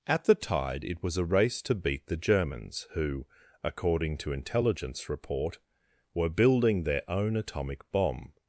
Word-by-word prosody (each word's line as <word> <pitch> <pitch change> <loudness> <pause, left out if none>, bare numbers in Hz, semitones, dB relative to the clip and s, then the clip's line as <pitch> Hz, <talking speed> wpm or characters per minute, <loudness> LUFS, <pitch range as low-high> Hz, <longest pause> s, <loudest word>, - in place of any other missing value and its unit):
At 160 +2 +2
the 215 - +9
tide 70 - -2
it 90 0 -6
was 90 -1 -2
a 90 - +1
race 100 +7 +3
to - - +2
beat 70 -7 -3
the 85 - -2
Germans 90 -3 0
who, 70 -5 -3 0.4
according 80 -3 -1
to 75 - -5
intelligence 65 -2 -1
report, - - -4 0.6
were 85 -1 +1
building 115 -1 +5
their 70 - +1
own 105 +5 0
atomic 70 -10 -6
bomb. - - -1
85 Hz, 155 wpm, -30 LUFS, 70-105 Hz, 0.6 s, the